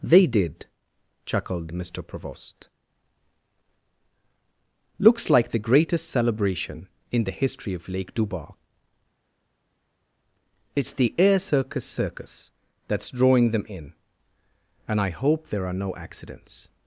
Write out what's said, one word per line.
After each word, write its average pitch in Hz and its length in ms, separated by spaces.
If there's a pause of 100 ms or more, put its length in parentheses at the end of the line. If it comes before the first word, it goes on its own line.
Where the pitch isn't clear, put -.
"They 170 240
did," 104 400 (600)
chuckled 85 480
Mister 87 280
Provost. - 680 (2250)
"Looks 220 320
like 131 220
the 107 160
greatest 156 420
celebration 101 800 (240)
in 117 140
the - 120
history - 360
of 90 160
Lake 92 260
Dubar. 98 400 (2250)
It's - 180
the 123 260
air 196 200
circus 135 460
circus - 680 (360)
that's - 240
drawing 123 400
them 107 160
in 82 260 (920)
and 107 140
I 98 120
hope 151 360
there 95 180
are 90 80
no 95 220
accidents." - 720 (200)